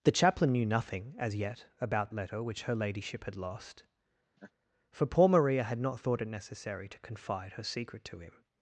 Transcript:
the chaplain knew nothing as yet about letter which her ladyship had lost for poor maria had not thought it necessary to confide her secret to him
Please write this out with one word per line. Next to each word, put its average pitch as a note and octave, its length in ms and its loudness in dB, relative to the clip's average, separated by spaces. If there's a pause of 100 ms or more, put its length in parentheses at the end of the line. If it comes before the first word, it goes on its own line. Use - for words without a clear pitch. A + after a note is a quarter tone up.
the D3 80 8
chaplain E3+ 400 6
knew B2 140 4
nothing A2 540 -2
as A2+ 160 -2
yet G#2 320 -6 (120)
about G#2 340 0
letter G#2 300 -6
which A#2 200 -6
her B2 120 -2
ladyship G#2 480 -4
had - 140 -8
lost F#2 480 -10 (1040)
for - 160 0
poor F3 200 8
maria C#3 360 6
had A#2 160 -2
not B2+ 200 -2
thought A#2+ 220 0
it A2 60 -4
necessary G2+ 640 -8
to - 100 -18
confide G2 540 -8
her - 100 -10
secret - 420 -8
to - 140 -12
him - 240 -18 (180)